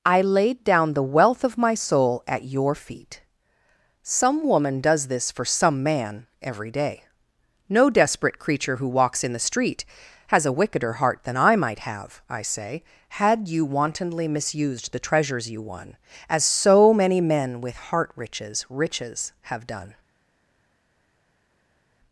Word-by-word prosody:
I 180 +1 +5
laid 205 +6 +1
down 165 -7 +3
the 140 -2 0
wealth 165 - +4
of 245 -3 -2
my 230 -1 +2
soul 130 - +1
at - - -4
your 135 +2 -2
feet 150 - -16 0.8
(Some 280 +3 +1
woman 140 - +1
does 155 -2 +2
this 125 -2 -2
for 125 - -7
some 140 0 +2
man 120 -8 -3 0.2
every 115 -4 -9
day). 145 +2 -4 0.7
No 250 +8 +5
desperate 155 - +2
creature 140 -4 -2
who 135 +1 -5
walks 125 -1 +1
in 130 -3 -4
the 115 0 -2
street, 250 0 -2 0.4
Has 190 -6 +3
a 135 - 0
wickeder 125 - -2
heart 125 -1 0
than 125 - -6
I 215 - +5
might 110 - -2
have, - - -12
I - - -8
say, 130 +10 -6 0.2
Had 210 -1 +1
you 165 -1 -1
wantonly 160 +4 -3
misused 150 -4 -4
the 125 - -8
treasures 135 -7 -1
you 110 0 -11
won, 110 - -15 0.3
As 160 -3 +2
so 210 +2 +7
many 185 -3 +2
men 145 -7 -1
with 125 -1 -9
heart 165 +7 -4
riches 105 -2 -7
riches 130 -4 -5
have 120 -1 -10
done. 105 -2 -13
145 Hz, 150 wpm, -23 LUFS, 125-185 Hz, 0.8 s, so